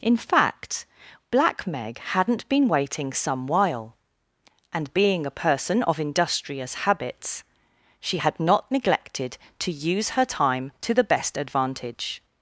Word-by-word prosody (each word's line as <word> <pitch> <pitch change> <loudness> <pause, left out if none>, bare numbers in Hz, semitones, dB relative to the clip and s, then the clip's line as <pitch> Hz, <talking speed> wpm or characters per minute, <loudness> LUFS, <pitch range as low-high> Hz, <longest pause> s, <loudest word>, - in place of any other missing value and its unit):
In 235 +2 +4
fact - - +1 0.4
Black 270 +2 +3
Meg 120 - -6
hadn't 205 +5 0
been 275 -1 +5
waiting 140 - 0
some 130 -2 -1
while, 145 - +1 0.8
and 150 -4 -4
being 190 -4 +3
a 140 - -4
person 180 - +1
of 165 -8 +1
industrious 145 -3 -1
habits 200 - -1 0.6
she 180 - -2
had 155 -2 0
not 175 +9 +3
neglected 245 - -1 0.2
to 180 - -2
use 175 +8 -1
her 260 - +3
time 135 - 0
to 230 - 0
the 250 +1 +5
best - - +1
advantage. 130 -3 -3
160 Hz, 135 wpm, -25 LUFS, 135-205 Hz, 0.8 s, been